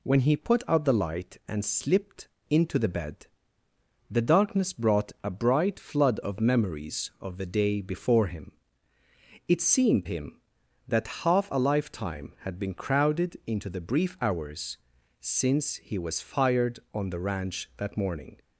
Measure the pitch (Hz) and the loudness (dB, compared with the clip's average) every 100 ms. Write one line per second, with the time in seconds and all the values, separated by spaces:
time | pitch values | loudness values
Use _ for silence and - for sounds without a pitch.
0 | 120 135 131 151 - 240 - 160 147 117 | 2 2 4 2 2 0 2 2 4 2
1 | 82 85 90 - - 104 - - - 190 | 0 -4 -8 -16 -6 -4 -2 -4 2 2
2 | - - - _ _ 156 170 139 107 90 | 0 -20 -20 _ _ 2 2 0 0 -2
3 | 76 - - _ _ _ _ _ _ _ | -6 -10 -20 _ _ _ _ _ _ _
4 | _ 113 117 175 208 196 185 - 113 104 | _ 0 4 4 4 0 -2 0 2 2
5 | - - 101 95 117 135 190 196 - 143 | 0 -8 -8 0 2 2 0 -4 -6 2
6 | 139 101 98 98 113 127 98 76 76 - | 2 2 -4 0 2 4 2 -4 -8 -8
7 | - _ 95 90 92 104 104 104 95 92 | -10 _ -10 -6 -2 2 2 0 -4 -4
8 | - 117 98 82 78 _ _ _ _ _ | 4 4 4 -4 -12 _ _ _ _ _
9 | _ _ _ - - 175 - - 254 123 | _ _ _ -20 0 2 4 2 4 4
10 | - 85 73 - _ _ _ _ - 110 | 0 -6 -6 -14 _ _ _ _ -2 -2
11 | - - 170 185 196 135 131 147 - - | -2 -4 2 2 2 0 2 0 -2 -6
12 | 95 76 73 - 98 92 98 90 - 139 | -6 -6 -12 -10 -10 -4 -6 -6 0 2
13 | 147 151 175 - - 107 98 90 85 135 | 2 2 -4 -6 -4 -4 -4 -8 -2 0
14 | 185 - 113 87 73 76 - - _ _ | 0 -2 -2 -2 -6 -10 -12 -14 _ _
15 | _ _ - - 127 143 143 - - 101 | _ _ -6 -2 0 0 -2 -10 -6 -4
16 | 82 - - - 131 123 123 120 _ 110 | -4 -6 -6 0 2 2 0 -4 _ -6
17 | 98 87 95 98 95 - - - 104 - | -4 -2 -2 -2 -4 -6 -12 -8 -6 -2
18 | 98 80 71 - _ | -2 -4 -10 -18 _